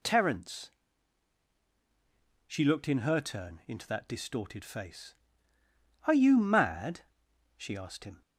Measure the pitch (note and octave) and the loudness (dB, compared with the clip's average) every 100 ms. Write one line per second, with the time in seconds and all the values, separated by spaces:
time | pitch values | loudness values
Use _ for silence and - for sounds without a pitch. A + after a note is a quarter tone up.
0 | - A3+ F#3 F#2 - - - _ _ _ | 2 2 2 -2 -8 -16 -16 _ _ _
1 | _ _ _ _ _ _ _ _ _ _ | _ _ _ _ _ _ _ _ _ _
2 | _ _ _ _ _ - C#3+ D3+ D3+ C3+ | _ _ _ _ _ 2 2 2 0 -2
3 | A#2 D#3+ - G#2 F2+ E2+ - A2+ - A2 | 0 -2 -2 -10 -10 -14 -12 -12 -6 -8
4 | - A2+ - A#2+ G2+ G#2 - A2+ F2+ - | -6 -10 -6 -6 -6 -12 -12 -12 -12 -14
5 | - _ _ _ _ _ _ _ _ _ | -20 _ _ _ _ _ _ _ _ _
6 | - D4+ C4 C4 G3+ G#3+ G#2+ E2 A#2+ F3 | 2 6 8 6 6 4 2 -2 -8 -10
7 | _ _ _ _ _ _ - G2+ F#2 - | _ _ _ _ _ _ -10 -8 -10 -14
8 | G2+ E2+ _ | -16 -20 _